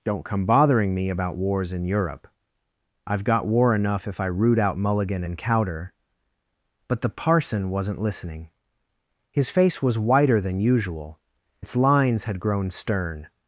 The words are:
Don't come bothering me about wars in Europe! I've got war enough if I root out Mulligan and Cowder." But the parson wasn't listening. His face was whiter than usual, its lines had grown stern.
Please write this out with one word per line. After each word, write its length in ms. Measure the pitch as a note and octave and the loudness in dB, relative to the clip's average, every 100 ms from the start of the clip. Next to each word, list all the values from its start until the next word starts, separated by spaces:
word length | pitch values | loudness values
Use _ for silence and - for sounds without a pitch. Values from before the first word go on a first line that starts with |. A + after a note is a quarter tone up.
Don't 220 | - G2+ | -2 -4
come 200 | - G2 | -4 -2
bothering 480 | F#2+ B2 D3 A#2+ G2+ | 2 4 4 4 2
me 140 | F#2 F#2+ | 0 -2
about 280 | F#2 F2+ F2 | -2 -4 -2
wars 360 | F#2+ G2 F2+ | -2 -2 -2
in 120 | F2+ | -4
Europe! 420 | F2 G#2 F2 C#2 - _ _ _ _ _ _ _ | -2 -2 -2 -6 -18 _ _ _ _ _ _ _
I've 180 | - G2+ | -6 -4
got 240 | G#2+ A2+ G2+ | 0 0 2
war 280 | A#2 B2 | 2 2
enough 320 | G#2+ G#2 G2+ - | 2 0 -2 -4
if 120 | F#2+ | -4
I 60 | |
root 340 | F#2 F2+ A#2 A2+ | -4 0 2 4
out 180 | G2+ D#2+ | 2 0
Mulligan 460 | G2+ G#2 F#2+ F#2+ | -2 0 -2 -4
and 140 | F2 E2+ | -4 -6
Cowder." 560 | A2 A2+ F#2+ D#2+ F2+ _ _ _ _ _ _ _ _ _ _ | -2 0 0 -6 -10 _ _ _ _ _ _ _ _ _ _
But 120 | A#2+ | -4
the 60 | A#2 | -4
parson 640 | - - E3 - G#2 F#2+ | -2 2 2 2 -2 -2
wasn't 300 | G2 G2 F#2+ | -2 -2 -2
listening. 500 | G#2+ - E2+ D#2+ E2 _ _ _ _ _ _ _ _ | -4 -4 -8 -10 -14 _ _ _ _ _ _ _ _
His 200 | D3 C3 | -2 0
face 320 | F#3 F#3 - | 2 2 2
was 160 | C3 A2 | 0 0
whiter 420 | G#2+ C3+ C#3+ A2 | 4 4 6 4
than 180 | F#2 F#2 | 2 0
usual, 600 | A2 B2+ F#2+ D#2+ D2+ D#2+ _ _ _ _ | 2 2 0 -8 -10 -14 _ _ _ _
its 160 | - B2 | -4 0
lines 480 | C3 C#3+ C3 A2+ | 4 4 2 0
had 160 | A2+ F#2+ | -2 -4
grown 300 | G#2+ G2+ F#2+ | -2 0 -2
stern. 580 | - - G2+ E2+ D#2 D2+ _ | -4 -2 -2 -2 -8 -14 _